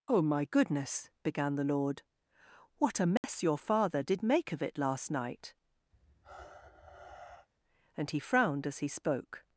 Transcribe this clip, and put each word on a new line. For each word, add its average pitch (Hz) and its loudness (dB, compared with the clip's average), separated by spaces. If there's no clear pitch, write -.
"Oh, 220 4
my 147 2
goodness!" - 0
began 143 0
the 143 0
lord, 139 0
"what - 2
a 185 4
mess - 0
your 156 2
father 208 0
did 190 0
make 269 2
of 156 -2
it - -4
last 135 -2
night." 123 -4
And - -4
he 151 -4
frowned 151 2
as 143 -4
he 143 -4
spoke. - -4